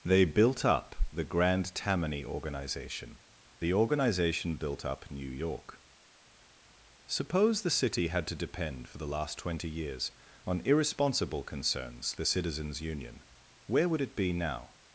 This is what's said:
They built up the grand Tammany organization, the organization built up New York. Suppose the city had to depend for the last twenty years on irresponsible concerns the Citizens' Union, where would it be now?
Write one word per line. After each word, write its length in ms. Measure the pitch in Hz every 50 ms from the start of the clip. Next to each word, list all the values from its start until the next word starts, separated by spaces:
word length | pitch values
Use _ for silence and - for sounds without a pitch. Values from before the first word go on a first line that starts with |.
| -
They 220 | 90 95 95 95
built 400 | 80 73 104 110 127 131 - -
up 300 | 127 82 60 - - - - - - -
the 100 | 82 78
grand 520 | 69 - 85 87 90 92 95 87 - -
Tammany 500 | - - 101 95 90 82 76 73 71 65
organization, 920 | 60 73 73 - 76 71 69 69 69 - - 65 65 - - - 58 55 - - - - - - - - -
the 140 | 85 85 90
organization 800 | 101 113 117 147 139 135 123 98 90 87 85 80 - - 85 80
built 280 | 73 78 73 71 - -
up 220 | 69 69 - - -
New 180 | 73 69 69 67
York. 500 | 65 65 80 82 67 - - - - - - - - - - - - - - - - - - - - - - - - - - - - - -
Suppose 560 | - - - 143 - - 185 208 233 226 -
the 80 | - 175
city 380 | - - - 113 - - 87
had 180 | 80 82 90 82
to 80 | - -
depend 520 | 76 87 - - - 85 78 67 64 62
for 100 | - -
the 100 | - 78
last 300 | 73 73 76 76 76 -
twenty 320 | - - 87 85 80 - 82
years 420 | 78 80 80 73 65 - - - - - - - - - -
on 160 | 92 90 87 90
irresponsible 800 | 120 143 156 147 - - - 143 139 127 - 95 76 - 73 65
concerns 720 | - 78 71 69 - - 69 64 62 60 60 - - -
the 80 | - 80
Citizens' 560 | - - 92 85 85 76 78 76 76 73 73
Union, 420 | 80 80 78 73 62 58 57 - - - - - - - - - -
where 220 | - 110 139 170
would 140 | 175 165 147
it 120 | 139 110 -
be 200 | - 98 90 87
now? 380 | 87 85 78 67 58 60 - - - - -